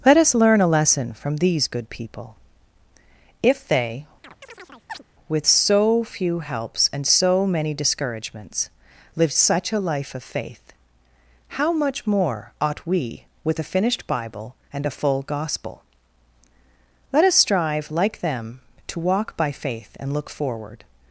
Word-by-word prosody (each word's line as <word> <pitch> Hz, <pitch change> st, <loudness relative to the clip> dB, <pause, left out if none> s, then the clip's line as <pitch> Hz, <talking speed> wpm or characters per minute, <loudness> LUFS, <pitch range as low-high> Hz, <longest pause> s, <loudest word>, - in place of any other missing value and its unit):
Let 275 Hz, +4 st, +9 dB
us 325 Hz, -4 st, +7 dB
learn 225 Hz, -3 st, +6 dB
a 185 Hz, -, +5 dB
lesson 150 Hz, -6 st, +3 dB
from 145 Hz, +6 st, -5 dB
these 170 Hz, -5 st, +2 dB
good 120 Hz, -2 st, -8 dB
people. 115 Hz, -2 st, -13 dB, 1.1 s
If 270 Hz, +3 st, +2 dB
they, 120 Hz, +4 st, -1 dB, 1.2 s
with 155 Hz, -1 st, -2 dB
so 215 Hz, +3 st, +5 dB
few 180 Hz, -6 st, -4 dB
helps 120 Hz, -8 st, 0 dB
and 140 Hz, 0 st, -4 dB
so 185 Hz, +5 st, +5 dB
many 155 Hz, -5 st, -2 dB
discouragements, 115 Hz, -, -3 dB, 0.4 s
lived 165 Hz, -4 st, +1 dB
such 185 Hz, +5 st, +4 dB
a 215 Hz, -, +1 dB
life 145 Hz, -8 st, -4 dB
of 130 Hz, -, -9 dB
faith, -, -, -10 dB, 0.8 s
how 295 Hz, +4 st, -1 dB
much 285 Hz, -7 st, -2 dB
more 180 Hz, -, -1 dB
ought 150 Hz, +2 st, -3 dB
we 170 Hz, -10 st, -3 dB, 0.2 s
with 160 Hz, 0 st, -1 dB
a 160 Hz, -, -7 dB
finished 230 Hz, +6 st, 0 dB
Bible 115 Hz, 0 st, -6 dB, 0.2 s
and 140 Hz, +1 st, -4 dB
a -, -, -2 dB
full 135 Hz, +1 st, -1 dB
GospeL 145 Hz, +2 st, -6 dB, 1.3 s
Let 310 Hz, +6 st, +5 dB
us 380 Hz, -, +4 dB
strive, 155 Hz, -5 st, +3 dB
like 185 Hz, +7 st, -1 dB
them, 125 Hz, -6 st, -5 dB, 0.3 s
to -, -, -7 dB
walk 190 Hz, +6 st, -2 dB
by 155 Hz, -3 st, 0 dB
faith 120 Hz, -6 st, -8 dB
and 140 Hz, +1 st, -5 dB
look 150 Hz, 0 st, -5 dB
forward. 115 Hz, -6 st, -7 dB
155 Hz, 140 wpm, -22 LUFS, 130-190 Hz, 1.3 s, Let